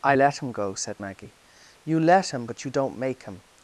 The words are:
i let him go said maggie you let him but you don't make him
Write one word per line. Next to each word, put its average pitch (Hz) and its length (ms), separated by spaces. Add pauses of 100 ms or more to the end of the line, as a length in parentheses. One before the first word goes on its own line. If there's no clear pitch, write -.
i 139 120
let 139 280
him 135 100
go 101 240
said - 260
maggie - 380 (480)
you 160 160
let 175 340
him 120 120
but 117 200
you 135 60
don't 135 280
make 131 260
him 92 180 (200)